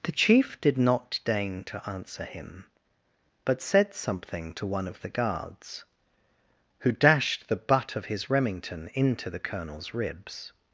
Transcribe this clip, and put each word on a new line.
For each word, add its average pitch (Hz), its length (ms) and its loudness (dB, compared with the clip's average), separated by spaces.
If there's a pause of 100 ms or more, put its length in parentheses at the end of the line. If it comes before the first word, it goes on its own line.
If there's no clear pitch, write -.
The - 80 -2
chief - 500 4
did 131 160 4
not 123 480 2
deign 101 400 -2
to - 220 -10
answer 95 380 -8
him, 87 400 -14 (800)
but 131 160 2
said 202 320 4
something 87 600 -6
to - 120 -6
one 95 220 -2
of 90 140 -10
the - 80 -8
guards, 92 760 -6 (960)
who 127 120 2
dashed - 580 4
the 113 80 0
butt - 380 0
of 104 100 -6
his 104 240 -6
Remington 92 640 -2
into 131 360 2
the 87 100 -8
Colonel's 78 540 -8
ribs. 98 600 -6 (200)